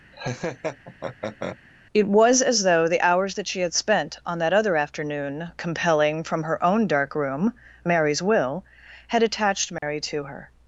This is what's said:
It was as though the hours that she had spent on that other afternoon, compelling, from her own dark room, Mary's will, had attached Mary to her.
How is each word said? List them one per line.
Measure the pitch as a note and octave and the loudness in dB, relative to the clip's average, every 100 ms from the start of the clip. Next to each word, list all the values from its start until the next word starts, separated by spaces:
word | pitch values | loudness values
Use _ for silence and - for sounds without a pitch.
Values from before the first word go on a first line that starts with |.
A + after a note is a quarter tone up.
| _ - - B2 E3+ B2+ D#3 - E2+ - - - - - F#2 - - - - | _ -12 -10 -6 -8 -6 -10 -10 -20 -12 -12 -10 -12 -8 -10 -10 -20 -20 0
It | G#3+ G3 | 0 4
was | G#3 A3+ B3+ | 6 6 6
as | C4 A3+ | 2 2
though | F#3+ E3 E3 | 4 4 4
the | E3+ | 2
hours | F3 F3+ G3 | 2 2 0
that | G3 F#3+ | -6 -8
she | F#3+ | -4
had | F3 | -2
spent | - - G3 D3+ - | -2 2 0 0 -8
on | - E3+ | -8 -4
that | E3 | 2
other | G3 A3 D#3+ | 2 2 0
afternoon, | D3 - D3+ D3 C#3+ C#3+ E3+ - | -2 -4 -6 -4 -6 -8 -10 -8
compelling, | E3+ D#3+ F3 D#3 D3+ D#3 | -6 -2 2 4 2 0
from | D#3+ E3 | -4 -6
her | D#3 D#3+ | -4 0
own | F3 G#3+ G3+ | 2 2 2
dark | D3 C#3 | 0 0
room, | D#3 C#3 C3+ G#3+ - - - | -2 -4 -2 -2 -4 -20 -8
Mary's | E3+ E3+ D3+ D3 | 0 2 2 0
will, | F3+ A3 B2+ D#3+ - - - - - | 0 2 0 -4 -10 -20 -20 -20 -2
had | A#3 | 0
attached | A3+ - G#3+ G3+ - | 2 2 0 0 -4
Mary | E3+ D3 D3+ | -6 -6 -6
to | - D3+ | -6 -6
her. | C#3 C#3 - _ | -8 -14 -18 _